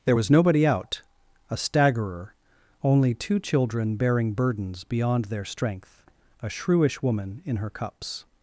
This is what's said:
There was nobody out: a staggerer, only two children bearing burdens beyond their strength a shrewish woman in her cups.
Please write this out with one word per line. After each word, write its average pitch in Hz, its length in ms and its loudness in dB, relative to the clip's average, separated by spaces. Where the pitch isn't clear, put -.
There 123 100 4
was 113 180 2
nobody 156 340 6
out: 117 360 -2
a 113 80 -6
staggerer, 113 760 0
only 135 300 4
two 202 260 -2
children 113 580 0
bearing 120 360 0
burdens 101 500 -4
beyond 120 420 -2
their 101 200 -8
strength 101 440 -6
a 113 80 -8
shrewish 165 540 2
woman 107 420 -2
in 131 120 -4
her 104 120 -4
cups. - 540 -12